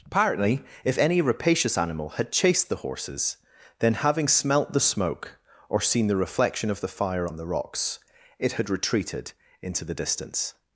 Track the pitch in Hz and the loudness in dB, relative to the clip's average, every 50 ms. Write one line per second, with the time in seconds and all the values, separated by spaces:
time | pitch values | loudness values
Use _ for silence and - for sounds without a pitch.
0 | _ - - 190 214 208 117 80 101 101 123 139 - - - - - 127 123 - | _ 0 2 2 4 4 2 2 2 2 2 0 -2 -12 -20 -2 -2 0 2 4
1 | 143 160 175 180 160 131 113 - - 170 165 - - 123 - 95 85 82 80 78 | 2 4 4 4 4 2 0 2 4 2 4 4 2 0 0 0 0 0 -2 -4
2 | 76 78 - - 147 - - - - 185 185 - - - 101 - - 65 65 - | -6 -4 -4 -4 -4 -2 0 2 4 4 4 2 0 -2 -4 -4 -4 -8 -6 -6
3 | - - 69 69 - - - _ _ _ _ - - - _ _ 117 113 113 - | -8 -8 -6 -4 -4 -4 -4 _ _ _ _ -20 -20 -20 _ _ 2 2 2 4
4 | - 147 151 160 151 139 - - - 139 139 147 - - - 139 - - - 107 | 0 0 2 2 2 2 2 2 2 4 2 2 2 2 0 2 2 2 0 0
5 | 95 82 71 - - - - _ _ _ - - - _ - 104 - - - 120 | 0 0 -2 -4 -10 -16 -16 _ _ _ -20 -20 -8 _ -2 0 0 2 2 2
6 | 110 104 101 95 92 87 - - 127 110 - - - 107 101 - - 92 - - | 2 2 2 0 0 0 0 0 0 0 0 -2 -2 -2 -2 -2 -4 -8 -4 -4
7 | 104 95 92 90 87 85 82 80 82 85 87 76 - - - - - - - - | -2 -2 0 -2 -2 -4 -6 -8 -6 -2 -2 -2 -4 -4 -6 -6 -6 -6 -8 -10
8 | _ _ _ - - _ _ _ 123 123 - - 104 104 98 92 - - - 107 | _ _ _ -20 -20 _ _ _ -4 -2 0 -2 -2 -2 -2 -2 0 0 0 0
9 | 90 - - 65 62 - - _ _ _ _ _ - 92 90 - 85 78 80 - | -2 -2 -8 -8 -10 -12 -18 _ _ _ _ _ -10 -6 -6 -6 -6 -6 -6 -4
10 | 78 - - - - - - - - - - _ _ _ _ | -4 -4 -4 -6 -6 -8 -6 -6 -6 -6 -10 _ _ _ _